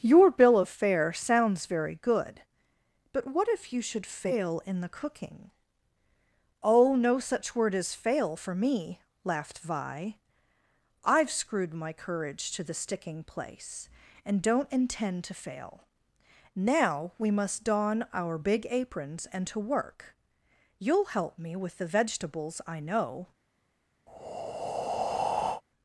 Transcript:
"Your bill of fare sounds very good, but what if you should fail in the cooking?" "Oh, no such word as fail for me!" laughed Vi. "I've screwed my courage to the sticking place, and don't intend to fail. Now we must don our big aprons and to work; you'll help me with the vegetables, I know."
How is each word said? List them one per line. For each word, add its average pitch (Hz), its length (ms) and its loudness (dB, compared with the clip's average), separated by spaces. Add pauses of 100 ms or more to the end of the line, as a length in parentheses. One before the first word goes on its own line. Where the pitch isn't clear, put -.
"Your 330 280 10
bill 240 260 8
of 190 100 4
fare 175 460 2
sounds 226 540 2
very 160 260 -2
good, 214 480 -2 (720)
but - 140 -2
what 330 220 0
if - 220 -4
you 247 120 -4
should - 240 -6
fail 196 580 -2
in 190 160 -4
the 180 80 -8
cooking?" - 640 -12 (1120)
"Oh, 240 320 6
no 240 240 4
such - 360 -4
word 220 200 2
as 185 180 -2
fail 226 420 0
for 185 200 -8
me!" 190 440 -2 (240)
laughed 156 360 -4
Vi. 156 580 -8 (880)
"I've 302 240 4
screwed 185 460 -4
my 160 180 -8
courage 165 600 -6
to 185 100 -8
the 165 100 -8
sticking 160 500 -8
place, - 680 -12 (360)
and 202 160 0
don't 240 320 2
intend 226 520 -2
to - 100 -12
fail. - 480 -14 (720)
Now 185 640 2
we 220 100 0
must 202 340 -2
don 214 480 0
our 170 280 -4
big 202 320 0
aprons 170 640 -6
and 185 140 -4
to - 120 -6
work; - 560 -6 (640)
you'll 339 340 2
help 175 260 -2
me 165 200 -10
with 185 200 -8
the 180 100 -4
vegetables, 165 800 -2
I 160 140 -8
know." 165 480 -4 (2500)